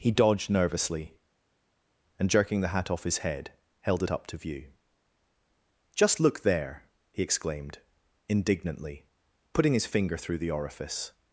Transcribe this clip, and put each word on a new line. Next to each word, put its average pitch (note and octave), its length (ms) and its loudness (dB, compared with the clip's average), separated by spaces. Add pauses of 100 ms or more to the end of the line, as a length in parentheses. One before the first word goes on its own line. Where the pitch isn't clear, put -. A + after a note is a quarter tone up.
He A#2+ 80 4
dodged G#2+ 400 4
nervously, E2+ 640 0 (1080)
and F#2+ 100 2
jerking G#2 300 2
the F#2 160 -2
hat F2+ 140 -2
off F2 140 -4
his F2 200 -4
head, D2 300 -6 (260)
held F#2 240 0
it F2+ 80 -2
up - 160 -4
to - 100 -12
view. C#2 360 -10 (1200)
"Just - 240 4
look D#3+ 220 4
there!" D#2 500 -2 (220)
he G2+ 100 -4
exclaimed, D2 560 -4 (500)
indignantly, F2 800 -2 (460)
putting D3+ 200 2
his A#2 140 0
finger F#2 300 0
through E2+ 220 -4
the E2 120 -4
orifice. D2 600 -8 (200)